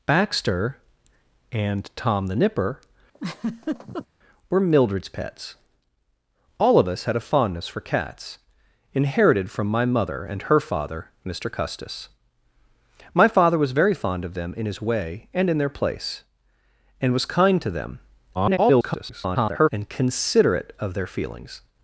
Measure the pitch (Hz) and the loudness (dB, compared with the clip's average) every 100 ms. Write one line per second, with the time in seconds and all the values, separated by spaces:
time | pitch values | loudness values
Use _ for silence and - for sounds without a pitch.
0 | - 160 208 - - 90 113 - _ _ | 4 2 2 0 0 0 -2 -6 _ _
1 | _ _ _ _ _ 107 104 101 - - | _ _ _ _ _ -4 -2 -2 -6 -4
2 | 123 101 95 98 208 - 95 139 _ _ | 0 0 0 0 0 0 -4 -6 _ _
3 | _ _ 190 - 233 - - - - 339 | _ _ -10 -6 -8 -6 -8 -8 -8 -12
4 | - _ _ _ _ 185 185 151 120 95 | -12 _ _ _ _ 0 4 4 4 0
5 | - - - - - - _ _ _ _ | -6 -10 -10 -10 -18 -18 _ _ _ _
6 | _ _ _ _ _ _ 220 208 90 92 | _ _ _ _ _ _ 4 6 4 -2
7 | - 113 - 147 110 85 - - - 131 | -4 -4 0 0 2 -2 -8 -12 -4 -4
8 | 73 - - - _ _ _ _ _ 135 | -4 -12 -18 -20 _ _ _ _ _ -2
9 | 139 180 202 104 95 - 104 113 123 123 | 0 4 4 4 0 -4 -2 0 2 0
10 | 87 67 - 98 - 151 - 87 73 80 | 0 -6 -8 -8 2 2 2 -4 -4 -8
11 | - _ 92 87 - - 78 - - - | -12 _ -10 -8 -8 -6 -6 -8 -12 -14
12 | - _ _ _ _ _ _ _ _ _ | -16 _ _ _ _ _ _ _ _ _
13 | - 170 220 196 170 165 139 131 196 185 | -4 4 6 6 4 4 2 2 2 2
14 | 98 90 87 90 85 113 110 95 107 113 | -2 -2 -4 -6 -6 -4 -6 -4 -2 -2
15 | 82 92 - 180 185 160 143 - 95 52 | -4 -8 -8 -2 0 0 -2 -2 -4 -4
16 | - - _ _ _ _ _ _ _ _ | -10 -12 _ _ _ _ _ _ _ _
17 | 127 127 - - 190 190 110 80 58 64 | 0 0 0 2 4 4 0 -6 -8 -12
18 | _ _ _ - 98 - 220 131 - - | _ _ _ -2 0 2 6 4 4 -6
19 | - - 95 90 107 - 156 101 92 - | -8 -8 -4 0 0 2 2 2 -6 -2
20 | 127 - - 226 151 87 - - 101 92 | -2 -2 0 4 4 2 -4 -8 -6 -6
21 | 92 - 69 57 - - _ _ | -6 -6 -6 -8 -16 -18 _ _